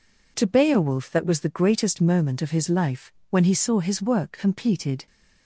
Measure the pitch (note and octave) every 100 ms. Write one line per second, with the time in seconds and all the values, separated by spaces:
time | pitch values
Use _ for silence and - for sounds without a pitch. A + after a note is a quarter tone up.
0 | _ _ _ - A3 B3+ D4+ B3+ D3 C3
1 | - E3 E3 D#3+ D#3+ - F#3 A3 G3+ -
2 | E3+ F3+ D3 B2+ D3+ E3 D#3 F3 D#3+ B2+
3 | - _ _ F#3 F3 F#3 - A3 E3+ G3
4 | G3+ A#3 - - G3 F#3+ A#3+ F3 D3 C3+
5 | - _ _ _